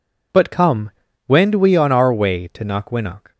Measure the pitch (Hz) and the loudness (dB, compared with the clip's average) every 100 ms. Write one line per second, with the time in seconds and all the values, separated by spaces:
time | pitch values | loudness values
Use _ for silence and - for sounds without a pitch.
0 | _ _ _ 190 175 - 175 113 107 _ | _ _ _ 0 0 0 0 0 -6 _
1 | _ _ - 143 202 208 190 175 147 127 | _ _ 0 2 2 2 2 2 2 2
2 | 127 113 101 90 92 - 104 101 - 120 | 2 0 -2 -2 -8 -12 -6 -6 -6 -8
3 | 101 95 _ | -8 -12 _